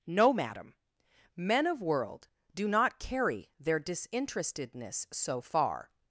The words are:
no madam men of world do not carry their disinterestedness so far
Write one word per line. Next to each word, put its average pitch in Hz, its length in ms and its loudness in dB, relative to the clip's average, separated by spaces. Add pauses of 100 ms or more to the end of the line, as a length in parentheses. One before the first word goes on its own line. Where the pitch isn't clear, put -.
no 214 280 6
madam 110 420 -4 (600)
men 220 320 2
of 320 140 -2
world 143 460 0 (260)
do 202 140 -2
not 214 320 2
carry 220 500 -2 (100)
their 160 200 0
disinterestedness 160 1300 -6
so 127 300 -4
far 110 500 0 (180)